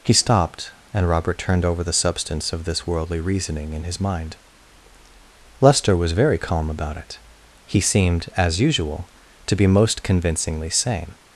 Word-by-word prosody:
He - - +4
stopped, - - +3 0.2
and 90 -4 0
Robert 85 +1 -1
turned 90 0 -1
over 85 0 -1
the 85 -1 -5
substance 75 0 0
of 80 - -8
this 80 0 -4
worldly 85 0 -3
reasoning 80 -4 -4
in 75 0 -8
his 85 +1 -7
mind. 90 -5 -5 1.2
Lester 135 -7 +6
was 85 -1 0
very - - +3
calm 80 -2 -3
about 75 -1 -7
it. - - -14 0.5
He - - +1
seemed, 85 -4 +2
as 90 -1 +1
usual, 115 - 0 0.4
to - - +1
be 100 - +4
most 100 +4 +4
convincingly 85 -3 -1
sane. - - -1
85 Hz, 160 wpm, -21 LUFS, 80-95 Hz, 1.2 s, Lester